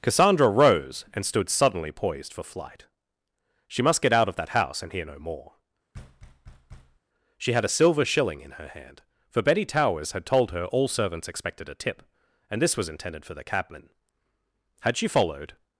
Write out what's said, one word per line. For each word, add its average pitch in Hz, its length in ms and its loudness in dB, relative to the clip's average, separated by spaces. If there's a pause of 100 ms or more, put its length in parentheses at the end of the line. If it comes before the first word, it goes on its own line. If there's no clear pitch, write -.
Cassandra 165 480 6
rose 98 640 4
and 101 120 -4
stood 101 240 -2
suddenly 90 420 0
poised - 420 -4
for 85 100 -10
flight. - 420 -14 (800)
She - 160 -2
must 123 180 2
get 123 120 4
out 113 140 6
of 95 80 -4
that 82 140 -6
house 76 320 0
and 82 100 -12
hear 90 140 -6
no 73 140 -14
more. 78 340 -10 (1900)
She 123 140 -2
had 117 120 2
a 101 100 -2
silver 156 300 4
shilling 90 360 -2
in 69 120 -18
her 76 140 -14
hand, - 360 -18 (280)
for 117 100 0
Betty 170 240 2
Towers 98 460 -2
had 90 160 -8
told 131 240 2
her 87 160 -4
all 131 220 0
servants 87 400 -4
expected - 400 -14
a - 60 -14
tip, - 280 -8 (480)
and 107 100 -4
this 165 160 2
was 92 120 -4
intended 78 360 -12
for 82 100 -14
the 71 100 -16
cabman. 80 460 -8 (920)
Had - 160 -2
she - 100 -2
followed 76 480 0 (240)